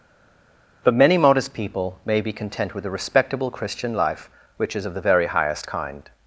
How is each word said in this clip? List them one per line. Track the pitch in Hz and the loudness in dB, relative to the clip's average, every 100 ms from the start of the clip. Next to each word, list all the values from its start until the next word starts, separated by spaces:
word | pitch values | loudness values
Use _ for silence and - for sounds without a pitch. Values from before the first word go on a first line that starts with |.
| _ _ _ _ _ _ _ _ | _ _ _ _ _ _ _ _
But | 127 | 0
many | 120 143 180 | 6 6 8
modest | 143 135 - | 6 4 0
people | - 101 98 92 - - | -6 -6 -4 -6 -6 -2
may | 107 | -2
be | 107 | -2
content | - 104 - 101 101 | -6 -8 -4 -6 -4
with | 95 | -6
a | |
respectable | 95 - 131 - 131 127 | -6 2 2 2 -4 -6
Christian | - 104 - 120 | -6 -8 -6 -4
life | 107 80 78 - _ _ _ | -2 -2 -4 -14 _ _ _
which | - 107 | -6 -4
is | |
of | 95 | -6
the | 90 | -4
very | 101 90 85 | 2 2 2
highest | 87 76 76 - | 0 -2 -4 -8
kind. | 90 73 71 - _ | -8 -8 -12 -18 _